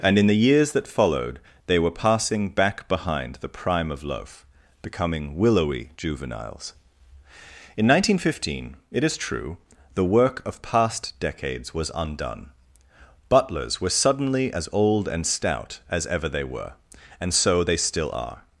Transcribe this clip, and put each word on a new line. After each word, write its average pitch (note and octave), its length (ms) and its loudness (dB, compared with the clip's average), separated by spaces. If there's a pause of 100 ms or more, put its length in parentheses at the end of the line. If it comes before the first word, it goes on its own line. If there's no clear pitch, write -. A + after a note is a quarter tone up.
And F#2+ 160 4
in G2+ 80 6
the G#2 100 6
years C#3 360 4
that - 160 -2
followed C2 520 0 (280)
they F2 100 4
were E2+ 140 4
passing A2 580 0
back G2 400 0
behind D#2 460 -4
the - 120 -12
prime E2 440 -2
of C#2 120 -8
loaf, B1+ 400 -10 (380)
becoming D#2 560 -4
willowy D#2 580 2
juveniles. B1 800 -8 (1040)
In G#2+ 80 2
nineteen F3+ 320 4
fifteen, C2+ 600 -4 (140)
it B2 120 0
is D#3 120 0
true, - 420 -8 (360)
the F#2+ 100 0
work A#2 400 2
of - 200 -10
past - 560 -2
decades C#2 560 -6
was D#2+ 180 -4
undone D2+ 540 -6 (800)
butlers: F2 500 2
were F2+ 140 0
suddenly C3+ 580 0
as E2+ 200 -4
old G#2+ 360 2
and E2 160 -4
stout - 640 -4
as F2 200 -2
ever D#2+ 200 -2
they C#2+ 160 -4
were, A#1+ 300 -8 (460)
and F2+ 120 -4
so F2 320 2
they F2 140 2
still D#2 340 -2
are. A#1 300 -8 (200)